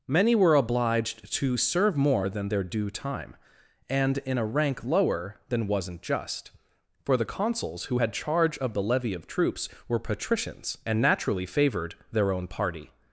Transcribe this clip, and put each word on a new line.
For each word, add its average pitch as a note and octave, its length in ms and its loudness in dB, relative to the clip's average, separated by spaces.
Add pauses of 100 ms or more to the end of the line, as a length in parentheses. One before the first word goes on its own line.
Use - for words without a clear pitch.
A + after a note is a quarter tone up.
Many G3+ 280 4
were F3+ 200 8
obliged A#2 760 2
to B2+ 240 0
serve F#3 380 2
more C3 340 2
than G2+ 200 -4
their G2+ 140 0
due G#2 260 -2
time, A#2 460 -8 (540)
and C3+ 300 2
in C3 180 -2
a A#2 80 0
rank C3+ 380 -2
lower A2+ 540 0 (120)
than A#2 180 0
wasn't F2+ 340 -2
just; - 500 -6 (540)
for C3 120 4
the A#2 80 2
Consuls, G#2 600 -4
who B2 140 0
had A2+ 160 0
charge D#3+ 460 0
of B2 140 -4
the G2+ 100 0
levy A#2+ 300 0
of E2+ 140 -6
troops, - 420 -2 (180)
were A#2 120 0
patricians, - 880 -4
and A2 160 0
naturally A#2+ 460 0
favored G#2+ 480 0 (160)
their G#2 200 2
own F2+ 160 -2
party. E2+ 440 -4 (220)